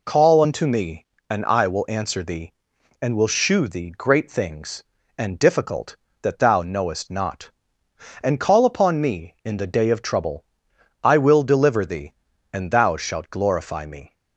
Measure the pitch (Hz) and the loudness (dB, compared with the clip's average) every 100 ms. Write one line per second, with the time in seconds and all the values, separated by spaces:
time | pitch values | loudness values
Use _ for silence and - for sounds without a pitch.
0 | - 151 156 160 151 147 156 117 87 80 | 0 4 6 6 4 2 -2 0 -4 -10
1 | _ _ _ 104 - 117 98 95 - 110 | _ _ _ -4 0 2 2 -2 -4 -6
2 | 101 95 87 82 82 _ _ _ _ _ | -6 -8 -8 -10 -10 _ _ _ _ _
3 | 120 110 107 - - 196 120 87 85 87 | -4 0 0 0 0 0 -2 -6 -12 -6
4 | 131 143 - - 90 78 80 - _ _ | 2 2 0 -6 -6 -10 -14 -14 _ _
5 | _ - 107 87 143 139 - 71 - - | _ -8 -6 4 4 4 -6 -10 -10 -20
6 | _ _ 104 - 120 98 87 98 87 78 | _ _ -6 2 2 2 0 -4 -4 -6
7 | - 95 92 - - _ _ _ _ _ | -8 -6 -6 -8 -20 _ _ _ _ _
8 | - - 131 143 - 208 247 - 190 156 | -20 -6 -4 -2 4 4 4 2 0 2
9 | 147 90 85 _ 113 104 98 113 113 113 | -2 -4 -10 _ -8 -6 -2 0 0 0
10 | - 98 82 73 _ _ _ _ _ _ | -2 -4 -4 -10 _ _ _ _ _ _
11 | 120 151 139 151 135 135 143 113 90 82 | 2 4 6 4 4 2 4 2 -4 -6
12 | 71 _ _ _ _ 98 92 120 110 80 | -10 _ _ _ _ -8 0 2 2 -2
13 | - 82 - 92 101 87 - 82 76 73 | -6 -8 -8 -2 0 -2 -4 -10 -10 -16
14 | 69 _ _ | -20 _ _